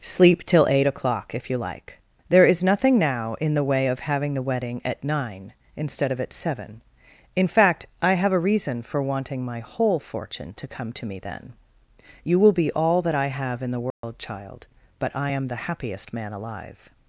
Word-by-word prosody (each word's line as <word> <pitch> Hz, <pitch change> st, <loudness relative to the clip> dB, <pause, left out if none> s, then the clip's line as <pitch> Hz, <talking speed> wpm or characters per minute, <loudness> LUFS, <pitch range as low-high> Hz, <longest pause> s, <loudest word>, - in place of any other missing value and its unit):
"Sleep 175 Hz, -1 st, +7 dB
till 165 Hz, -5 st, +6 dB
eight 135 Hz, +1 st, +3 dB
o'clock 130 Hz, -4 st, -3 dB
if 120 Hz, -, -7 dB
you 125 Hz, -1 st, -2 dB
like. 120 Hz, -, -10 dB, 0.3 s
There 180 Hz, +2 st, +9 dB
is 180 Hz, 0 st, +5 dB
nothing 220 Hz, +8 st, +4 dB
now 120 Hz, -, 0 dB
in 155 Hz, 0 st, 0 dB
the 145 Hz, -1 st, +1 dB
way 135 Hz, -1 st, +1 dB
of 130 Hz, 0 st, -1 dB
having 145 Hz, 0 st, -2 dB
the 135 Hz, -, -3 dB
wedding 125 Hz, -2 st, -4 dB
at 125 Hz, 0 st, -5 dB
nine, 120 Hz, -9 st, -5 dB, 0.2 s
instead 145 Hz, -2 st, -1 dB
of 130 Hz, -, -3 dB
at 130 Hz, -, -3 dB
seven. 120 Hz, -8 st, 0 dB, 0.5 s
In 185 Hz, 0 st, +3 dB
fact, 180 Hz, -2 st, +4 dB, 0.2 s
I 185 Hz, +2 st, +4 dB
have 190 Hz, +2 st, +1 dB
a 185 Hz, -, +3 dB
reason 175 Hz, -, +1 dB
for 145 Hz, +5 st, -5 dB
wanting 135 Hz, -1 st, -4 dB
my 120 Hz, -1 st, -7 dB
whole 190 Hz, -, 0 dB
fortune -, -, -10 dB
to -, -, -9 dB
come 115 Hz, -, -9 dB
to 130 Hz, -, -5 dB
me 95 Hz, -3 st, -8 dB
then. -, -, -12 dB, 0.7 s
You 175 Hz, +3 st, +2 dB
will 210 Hz, +1 st, +8 dB
be 170 Hz, -5 st, 0 dB
all 165 Hz, +3 st, +1 dB
that 165 Hz, -2 st, -1 dB
I 140 Hz, 0 st, +1 dB
have 130 Hz, -2 st, -5 dB
in 130 Hz, -, -4 dB
the 125 Hz, 0 st, -4 dB
world, 120 Hz, -2 st, -8 dB
child, 100 Hz, -3 st, -11 dB, 0.3 s
but -, -, -5 dB
I 140 Hz, +1 st, -2 dB
am 135 Hz, -2 st, -3 dB
the 120 Hz, +4 st, -7 dB
happiest 120 Hz, -, -3 dB
man 110 Hz, -3 st, -7 dB
alive." 105 Hz, +1 st, -12 dB
135 Hz, 205 wpm, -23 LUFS, 120-170 Hz, 0.7 s, There